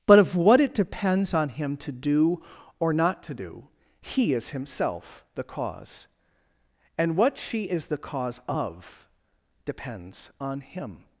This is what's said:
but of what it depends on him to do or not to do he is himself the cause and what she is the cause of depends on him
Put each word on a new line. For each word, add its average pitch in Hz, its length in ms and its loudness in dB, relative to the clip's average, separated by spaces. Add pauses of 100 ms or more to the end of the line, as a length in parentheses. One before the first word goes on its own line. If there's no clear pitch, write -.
but 208 140 12
of 170 160 4
what 190 240 6
it 294 140 2
depends 190 600 0
on 156 160 0
him 143 280 -6
to - 140 -8
do 147 500 2 (380)
or 165 140 2
not 165 300 0
to 151 100 -10
do 98 340 -12 (340)
he 208 320 0
is 117 160 -2
himself 135 760 -6 (120)
the 131 80 -6
cause 104 640 -10 (880)
and 165 180 0
what 240 220 2
she 214 280 -6
is 170 220 -4
the 147 100 -4
cause 127 500 -6
of 90 600 -6 (580)
depends 101 760 -10
on 135 220 -6
him 135 440 -12 (140)